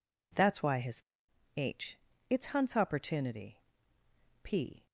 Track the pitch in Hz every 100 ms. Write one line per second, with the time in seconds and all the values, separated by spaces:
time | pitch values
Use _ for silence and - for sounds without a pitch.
0 | _ _ _ - 190 - 147 131 123 -
1 | _ _ _ _ _ - 135 - - -
2 | _ _ _ 254 - 285 262 233 185 147
3 | - 156 131 110 101 - _ _ _ _
4 | _ _ _ _ - 190 123 - _